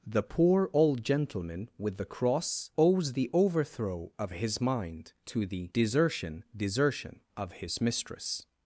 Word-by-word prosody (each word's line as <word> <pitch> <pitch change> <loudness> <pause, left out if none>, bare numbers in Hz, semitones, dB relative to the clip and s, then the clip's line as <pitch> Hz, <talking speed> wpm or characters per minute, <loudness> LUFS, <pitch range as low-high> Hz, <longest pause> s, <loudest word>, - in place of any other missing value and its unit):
The 110 -1 0
poor 180 - +4
old 145 -5 +4
gentleman 110 - -2
with 100 -1 -4
the 100 - -5
cross 125 +7 -1
owes 165 -3 +5
the 130 -2 -1
overthrow 145 - 0
of 105 -4 -5
his 110 +5 -3
mind 110 -11 -3
to 110 - -2
the 90 -2 -8
desertion 115 - +1
desertion 110 +6 -1
of - - -7
his 85 - -5
mistress. 115 0 -2
115 Hz, 140 wpm, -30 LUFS, 100-145 Hz, -, owes